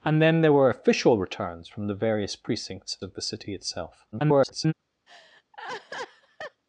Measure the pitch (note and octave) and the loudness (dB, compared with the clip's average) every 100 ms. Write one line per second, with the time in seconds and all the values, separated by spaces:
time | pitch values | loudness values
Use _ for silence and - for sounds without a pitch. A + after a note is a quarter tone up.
0 | D#3 D#3 D#3+ D#3+ D#3+ C#3+ C3 - - A3+ | 2 4 4 4 6 6 4 4 2 4
1 | D#3 A2+ F2+ - F#2 E2+ F2 - G#2 G2+ | 4 4 0 -6 -10 -10 -16 -8 -6 -2
2 | A2+ G#2+ G2 - - A2 - F#2+ - - | -2 -2 -4 -8 -6 -6 -6 -14 -12 -12
3 | G2 - - G#2+ - F#2+ - - E2 _ | -12 -10 -10 -10 -10 -10 -10 -10 -12 _
4 | _ A2 D3+ C#3+ B2+ - D#3+ - _ _ | _ -4 2 4 2 0 -2 -4 _ _
5 | _ - _ _ _ - - A4 _ - | _ -20 _ _ _ -16 -14 -14 _ -14
6 | - _ _ _ D5+ _ | -14 _ _ _ -18 _